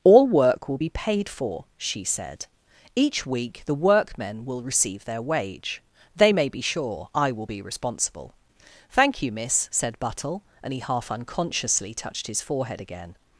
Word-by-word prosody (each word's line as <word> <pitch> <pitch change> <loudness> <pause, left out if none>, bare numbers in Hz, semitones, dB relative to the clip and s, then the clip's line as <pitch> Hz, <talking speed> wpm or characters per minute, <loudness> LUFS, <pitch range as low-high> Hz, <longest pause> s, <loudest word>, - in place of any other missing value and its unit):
"All 235 +9 +12
work 140 - +4
will 135 -1 -3
be 160 +2 -2
paid 205 +2 -2
for," - - -6
she - - -4
said. - - -3 0.5
"Each 275 - +2
week 120 -3 -5
the 150 - -1
workmen 125 - +2
will 125 -1 -6
receive 115 -6 +2
their 115 -1 -6
wage. 120 -9 -4 0.3
They 210 0 +8
may 155 -9 +3
be - - -9
sure. - - -3
I 145 -3 +3
will 110 -2 -8
be 105 -3 -9
responsible." 105 - -4 0.6
"Thank 270 - +4
you, 135 -5 -2
miss," 115 +4 +2
said 115 -1 0
Buttle, 140 - -5 0.2
and 135 - -6
he 130 - -6
half 125 -2 -4
unconsciously 125 -4 -1
touched 115 - -6
his 110 -2 -1
forehead 130 -7 -5
again. 90 -2 -14
130 Hz, 165 wpm, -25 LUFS, 115-165 Hz, 0.6 s, All